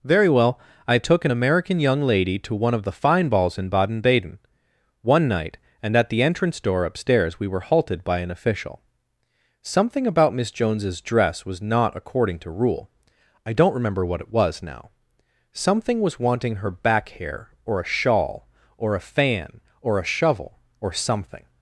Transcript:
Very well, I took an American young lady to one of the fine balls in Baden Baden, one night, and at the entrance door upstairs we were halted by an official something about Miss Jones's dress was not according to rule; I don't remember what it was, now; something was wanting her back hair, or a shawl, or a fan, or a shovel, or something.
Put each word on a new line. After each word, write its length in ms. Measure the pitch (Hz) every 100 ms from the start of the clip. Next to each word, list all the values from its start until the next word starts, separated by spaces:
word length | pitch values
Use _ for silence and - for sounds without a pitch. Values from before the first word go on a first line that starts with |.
Very 260 | 127 185 196
well, 300 | 131 117 127 - - -
I 100 | 120
took 280 | - 170
an 60 | 156
American 500 | 120 123 170 175 180
young 220 | 143 139
lady 380 | 139 101 92 98
to 160 | -
one 180 | 104 117
of 100 | 117
the 100 | 101
fine 360 | - 139 175 160
balls 300 | 104 90 -
in 100 | 92
Baden 320 | 98 98 110
Baden, 380 | 123 123 98 - _ _ _ _ _ _
one 260 | 110 156 147
night, 300 | 92 80 - _ _
and 120 | 107
at 140 | 117 117
the 140 | 113
entrance 380 | 139 175 180 -
door 240 | - 92
upstairs 540 | 85 - - 120 82 -
we 100 | 101
were 180 | 92 -
halted 380 | 165 - 85
by 140 | 90 90
an 120 | 90
official 500 | 87 117 104 - - _ _ _ _ _ _ _ _
something 460 | - - 233 277 254
about 260 | 165 156
Miss 180 | 123 117
Jones's 500 | - 113 107 101 87
dress 440 | - 117 90 -
was 160 | 95 92
not 340 | 104 113 117
according 440 | - - 131 107 85
to 120 | 85
rule; 380 | 85 123 - - _ _ _ _ _
I 100 | 110
don't 200 | 117 180
remember 320 | 123 117 95 90
what 140 | 87
it 100 | -
was, 320 | 113 92 -
now; 280 | 85 60 - _ _ _ _ _ _
something 480 | - - 214 233 233
was 200 | 196 -
wanting 380 | 120 123 123 104
her 120 | 101
back 380 | 90 117 110 -
hair, 420 | - 80 - - _ -
or 140 | 98
a 60 | 85
shawl, 600 | - 127 107 78 - _ _ _ _
or 180 | 110
a 60 | 98
fan, 600 | - - 139 107 76 - _ _
or 160 | 123 101
a 60 |
shovel, 560 | 92 - 165 107 69 _ _ _
or 120 | 104
something. 520 | - - 107 - - _ _